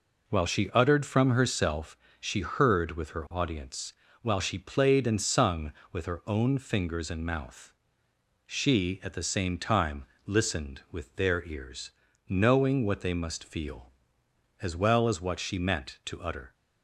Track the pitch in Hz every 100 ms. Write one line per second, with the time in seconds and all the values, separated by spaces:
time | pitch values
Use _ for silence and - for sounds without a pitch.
0 | _ _ _ 104 87 - 98 120 131 147
1 | 135 131 131 120 120 - 87 76 80 -
2 | _ _ - 104 82 - 139 90 82 80
3 | 78 82 76 87 85 78 69 - - _
4 | _ _ 113 98 - 95 - - 135 135
5 | 120 107 - - 110 85 76 - - 92
6 | 85 85 - 107 120 135 - 107 87 82
7 | 80 82 82 82 64 - - _ _ _
8 | _ _ _ _ _ - 139 120 90 92
9 | - - 80 104 92 87 - 107 78 73
10 | - _ - 101 110 87 71 73 _ 90
11 | - - 95 87 85 73 65 - - _
12 | _ _ _ 95 113 135 135 135 104 95
13 | 92 87 82 - - 85 73 - - _
14 | _ _ _ _ _ _ 95 82 104 117
15 | 117 92 90 87 - 95 90 82 71 -
16 | - - 87 78 - _ _ _